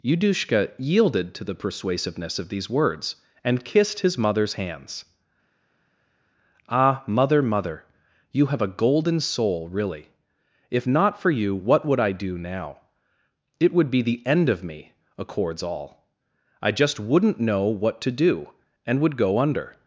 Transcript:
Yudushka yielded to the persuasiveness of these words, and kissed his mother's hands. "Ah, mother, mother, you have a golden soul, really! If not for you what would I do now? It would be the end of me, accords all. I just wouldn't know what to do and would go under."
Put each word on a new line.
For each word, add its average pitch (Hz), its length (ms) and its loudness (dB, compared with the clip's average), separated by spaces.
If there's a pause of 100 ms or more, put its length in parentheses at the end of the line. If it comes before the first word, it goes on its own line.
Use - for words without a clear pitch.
Yudushka 160 720 0
yielded 131 580 0
to - 80 -12
the 98 120 -6
persuasiveness 90 840 -6
of 92 100 -8
these 98 200 -6
words, 113 480 -2 (260)
and 123 220 0
kissed - 340 2
his 175 180 0
mother's 107 360 0
hands. 82 520 -10 (1600)
"Ah, 131 360 2
mother, 135 380 2
mother, 98 420 -2 (460)
you 139 160 2
have 131 140 -2
a 98 120 -2
golden 156 480 2
soul, 87 480 -2
really! 90 400 -4 (600)
If 123 180 -2
not 160 340 2
for 185 100 2
you 104 240 0
what 107 300 2
would 139 160 2
I 104 120 2
do 92 260 -6
now? 87 420 -8 (760)
It 170 140 4
would 165 180 2
be 123 120 2
the 117 240 -2
end 156 220 4
of 87 140 0
me, 78 300 -12 (260)
accords 87 440 -4
all. 78 460 -10 (520)
I 107 120 0
just 139 280 0
wouldn't 165 400 2
know 101 240 2
what 107 380 -2
to 131 80 0
do 123 400 0 (360)
and 131 140 0
would 151 160 0
go 101 220 2
under." 123 480 -2